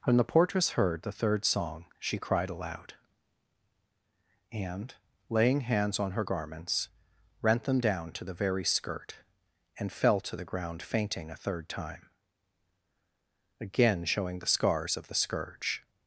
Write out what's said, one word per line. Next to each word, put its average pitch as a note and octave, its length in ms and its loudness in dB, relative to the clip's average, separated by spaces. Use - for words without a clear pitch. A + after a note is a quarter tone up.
When B2 140 4
the A#2+ 60 6
portress F3 480 2
heard F2+ 320 0
the G#2 80 -4
third G#2+ 340 0
song E2 400 0
she - 180 -4
cried F#2 320 0
aloud; E2+ 460 -10
and, G2 440 -6
laying A#2+ 320 4
hands G#2 380 2
on G2 120 0
her G#2 120 0
garments, D#2+ 680 -4
rent A#2 220 4
them C3 180 2
down F2 320 0
to - 100 -10
the F2+ 100 -6
very F#2+ 300 0
skirt - 520 -2
and G2+ 140 -4
fell G#2+ 300 2
to - 160 -8
the F2+ 80 -8
ground E2+ 360 -6
fainting G2+ 480 -2
a E2 60 -10
third E2+ 340 -6
time, D#2 420 -8
again G#2 440 4
showing F2+ 340 -2
the E2+ 80 -8
scars E2+ 500 2
of E2 120 -10
the - 80 -6
scourge. - 680 -2